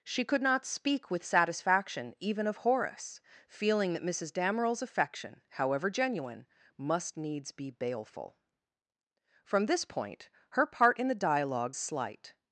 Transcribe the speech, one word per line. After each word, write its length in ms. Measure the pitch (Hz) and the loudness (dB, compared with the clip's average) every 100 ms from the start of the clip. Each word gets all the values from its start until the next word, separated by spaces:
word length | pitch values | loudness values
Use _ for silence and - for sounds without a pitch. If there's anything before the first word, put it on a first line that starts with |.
She 220 | - - | -4 -4
could 160 | 240 277 | 2 2
not 240 | 262 262 | 4 2
speak 460 | - - 277 285 - | -2 -4 0 0 0
with 120 | 175 | -4
satisfaction 920 | - 180 170 165 - 190 196 - 120 - | 4 4 4 0 2 2 2 -8 -8 -6
even 280 | 196 208 214 | -4 -2 -2
of 100 | 214 | 0
Horace, 640 | 233 254 - - - - _ - _ | 2 2 0 -6 -16 -16 _ -20 _
feeling 460 | - 208 214 190 | -2 0 2 2
that 120 | 165 | 0
Missus 280 | 175 170 160 | -2 -4 -6
Damerel's 520 | - 180 226 233 233 | -2 0 0 0 -2
affection, 580 | 254 - 143 - 104 - _ | -4 0 -2 -2 -14 -16 _
however 400 | - 135 139 185 | -2 0 2 0
genuine, 560 | 196 262 208 131 110 120 _ _ - | 0 -2 -2 -6 -10 -16 _ _ -8
must 400 | 139 170 - - | -2 -2 -2 -8
needs 340 | 156 147 135 | -6 -6 -8
be 180 | - 135 | -10 -12
baleful. 680 | 127 123 120 107 - 57 _ _ _ _ _ _ _ _ _ _ _ | -6 -4 -4 -8 -12 -14 _ _ _ _ _ _ _ _ _ _ _
From 240 | _ 202 220 | _ 0 2
this 180 | 349 | 0
point 440 | - - 104 - - _ _ | -2 -6 -6 -10 -18 _ _
her 160 | - 294 | 0 0
part 320 | - 240 - | 6 6 6
in 100 | 262 | -2
the 60 | |
dialogue 640 | 220 175 147 143 123 123 | 0 2 2 2 0 -2
slight. 600 | 135 - 151 113 101 - _ _ | -4 -6 -4 -6 -8 -20 _ _